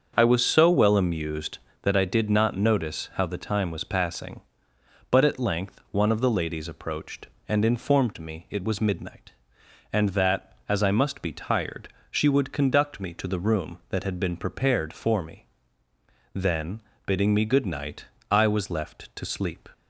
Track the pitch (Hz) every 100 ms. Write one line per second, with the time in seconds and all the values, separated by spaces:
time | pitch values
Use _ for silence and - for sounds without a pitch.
0 | _ - 120 120 - - 170 170 104 104
1 | 90 82 78 78 76 - _ _ 98 98
2 | 95 110 107 107 110 - 110 104 80 -
3 | - - 90 87 - 104 92 80 - 95
4 | 87 - - - _ _ _ _ _ _
5 | _ 127 143 - 117 85 95 - _ 98
6 | 104 113 127 104 82 80 78 78 - 78
7 | - - - _ - 107 110 120 - 143
8 | 123 - 80 80 - 101 98 101 107 90
9 | 90 - - _ _ _ - - _ 107
10 | 104 95 92 95 - _ - 104 98 104
11 | 143 - 82 73 - 107 80 - - _
12 | _ - 147 139 135 - 139 139 147 -
13 | 92 87 95 90 98 107 82 87 _ 95
14 | 98 90 90 85 98 - 135 110 80 -
15 | 117 107 82 92 _ _ _ _ _ _
16 | _ _ _ 98 90 80 80 107 _ _
17 | - 95 101 104 110 135 117 71 71 -
18 | - _ _ 104 110 104 92 82 78 -
19 | - - 92 - 95 73 - _